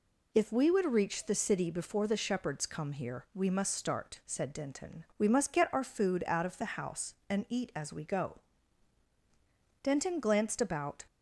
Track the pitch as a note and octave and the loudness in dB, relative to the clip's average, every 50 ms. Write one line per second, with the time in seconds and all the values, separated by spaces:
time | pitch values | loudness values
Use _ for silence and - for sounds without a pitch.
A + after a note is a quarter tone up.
0 | _ _ _ _ _ _ _ A3 G#3+ - A3 A#3+ C#4 E4 F4+ G4 F#4 D#4 A#3 G#3+ | _ _ _ _ _ _ _ 2 2 2 2 4 4 6 4 4 2 4 4 2
1 | G3+ - - - - - G3+ - - - G#3 F3 F3+ E3 E3 F3+ E3 - - G#3 | 2 2 -2 -8 -4 -2 -2 -2 2 2 2 2 2 -2 -2 -4 -6 -2 -2 -2
2 | G#3 G#3+ A3+ G#3 - - G3+ F3+ - D#3+ C#3 - - - - - D3+ C#3+ C#3+ C#3 | 0 2 0 0 0 -2 -2 -2 -2 -4 -4 -4 -6 -8 -6 -6 -4 -4 -4 -6
3 | B2+ A#2+ B2+ A#2+ - _ _ F#3 F#3+ F#3+ F3+ G3 G3 - - - - - C#3 A2 | -6 -6 -6 -8 -12 _ _ -2 0 0 2 0 0 -2 -4 -2 -2 -2 -2 -2
4 | - - - - _ - - - D3+ C#3+ D3 - D3+ C#3 - - - - - E3 | -4 -8 -18 -20 _ -10 -6 -4 -4 -6 -4 -8 -8 -8 -10 -12 -14 -14 -14 -14
5 | D#3+ _ _ _ G#3 G#3 A#3 C#4 C#4+ - - E4+ E4+ - - C4 B3+ - - - | -16 _ _ _ 4 4 6 4 2 2 4 4 4 4 2 -2 -2 -2 -2 0
6 | G3+ F#3 F3+ F3 F3+ - E3 E3 E3+ F3+ - - B3 - - - C#3+ C#3 - - | 2 2 2 0 0 0 0 0 0 -2 -4 -6 -8 -6 -6 -6 -6 -6 -6 -8
7 | - - - _ _ _ G3+ G3 - _ A#3 B3 B3 - _ D#3 D3+ - - D#3+ | -10 -10 -10 _ _ _ -2 -2 -2 _ -2 -4 -4 -4 _ -8 -8 -6 -8 -10
8 | D3+ - G3+ F#3+ D#3+ F2 - - _ _ _ _ _ _ _ _ _ _ _ _ | -4 -2 -2 -2 -2 -2 -6 -14 _ _ _ _ _ _ _ _ _ _ _ _
9 | _ _ _ _ _ _ _ _ _ _ _ _ _ _ _ _ - C#4 C#4 D4 | _ _ _ _ _ _ _ _ _ _ _ _ _ _ _ _ 0 2 2 2
10 | - F#4 F4+ D#4+ B3 G#3+ G#3+ G#3 A3 A3 - - A#3+ F#3 E3 D3 C#3+ C#3+ - - | 2 0 -2 0 2 4 4 4 4 0 0 -2 0 0 0 -2 -4 -6 -8 -10
11 | - _ _ _ | -18 _ _ _